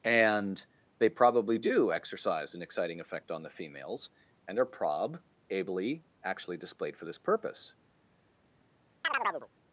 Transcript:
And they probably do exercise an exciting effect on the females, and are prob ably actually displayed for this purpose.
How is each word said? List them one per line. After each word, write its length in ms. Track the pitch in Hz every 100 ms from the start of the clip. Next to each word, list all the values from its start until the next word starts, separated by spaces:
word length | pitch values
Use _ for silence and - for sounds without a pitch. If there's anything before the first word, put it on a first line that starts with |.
And 600 | 113 117 110 107 101 95 - _ _ _
they 100 | 110
probably 480 | - 123 120 107 113
do 340 | 120 247 113
exercise 600 | 82 - 98 104 82 71
an 80 | 87
exciting 380 | 85 - 87 85
effect 320 | 80 82 -
on 120 | 80
the 60 | 78
females, 600 | - 80 69 69 113 - _ _ _ -
and 100 | 104
are 80 |
prob 580 | 127 - 85 76 110 175 _ _ _
ably 560 | 95 92 92 107 160 _ _
actually 340 | 95 95 - 87
displayed 400 | - - - -
for 80 |
this 140 | 80 -
purpose. 560 | - 220 - - - - _ _ _ _ _ _ _ _ _ _ _ _ - 554 214 165 110 _ _